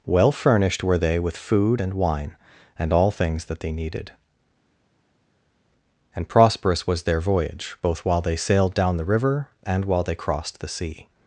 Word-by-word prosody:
Well 90 +8 +5
furnished 110 - +2
were 90 -1 +3
they 85 -1 +1
with 85 -1 -4
food 110 +2 +1
and 95 0 -3
wine 80 -6 -2 0.4
and 80 -1 -3
all 90 +5 +5
things 80 -4 -3
that 80 +1 -8
they 80 - -5
needed; 80 0 -7 2.0
and - - -7
prosperous 110 -6 +4
was 90 -1 -1
their 80 -2 0
voyage, 90 -2 -2
both 85 -2 -2
while 85 -2 +2
they 85 -1 -2
sailed 95 +1 +2
down 90 -3 +1
the 80 - -4
river 135 +7 0
and 95 -1 -2
while 90 -2 +1
they 85 -2 -4
crossed - - -5
the - - -9
sea. 80 -3 -8
90 Hz, 170 wpm, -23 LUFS, 85-100 Hz, 2.0 s, Well